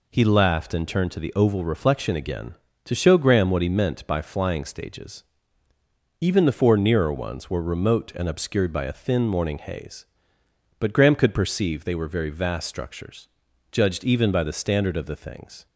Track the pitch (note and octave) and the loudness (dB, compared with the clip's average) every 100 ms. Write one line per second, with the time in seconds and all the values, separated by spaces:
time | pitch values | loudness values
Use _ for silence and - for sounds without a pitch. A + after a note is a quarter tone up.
0 | _ B2 A2 G#2 F#2+ D#2+ - E2+ D#2+ G2+ | _ 0 4 4 4 0 -4 -6 -4 -2
1 | F2+ - E2 G2 G#2 G2 E2 D2+ C3 C#3 | -4 -4 -6 2 2 2 -4 -2 0 0
2 | - D#2+ C#2 A#1 A1+ - _ _ - A#2+ | -2 -4 -6 -8 -10 -16 _ _ -8 2
3 | F3+ F#3 C3 A#2+ F#2 F2+ F2 F#2+ F#2+ C2 | 4 6 6 4 4 2 0 0 0 -4
4 | - D2+ - G2 F#2 E2 C#2 - - - | -4 -4 -4 -4 -2 -2 -6 -12 -12 -14
5 | - - _ _ _ _ _ _ _ _ | -18 -18 _ _ _ _ _ _ _ _
6 | _ _ F3 F#3+ D#3 - B2 G#2+ G2+ A2+ | _ _ 2 4 4 4 4 6 4 4
7 | D#2+ C#2 A1 C2+ - F2 E2 E2+ G2+ A2+ | 2 -2 -8 -10 -6 -4 -2 0 0 0
8 | - - F2 D#2 - G#2 F2+ D#2 C2+ - | -2 -6 -6 -4 -4 -2 -2 -4 -6 -8
9 | - B2 A#2 F2+ E2 D2 - F2 - - | -2 0 0 0 -2 -6 -10 -12 -14 -20
10 | _ _ _ _ _ _ _ _ G#2+ B2 | _ _ _ _ _ _ _ _ -2 4
11 | C#3 D3 A#2+ G#2 F#2 - F#2+ D2+ F2+ F2 | 4 6 2 2 -2 0 -2 -2 -4 -4
12 | D#2 F2 D#2 D#2 F2+ E2+ - - B1 - | -4 -4 -6 -4 -4 -2 -6 -10 -12 -14
13 | - - - _ _ _ _ - G2+ F2 | -18 -20 -20 _ _ _ _ 0 0 0
14 | B2+ B2 A2 F2+ D2+ - - G2+ G2 E2 | 0 2 2 2 0 -4 0 0 0 -2
15 | D2+ D2+ - C2+ - - _ | -6 -10 -10 -14 -18 -20 _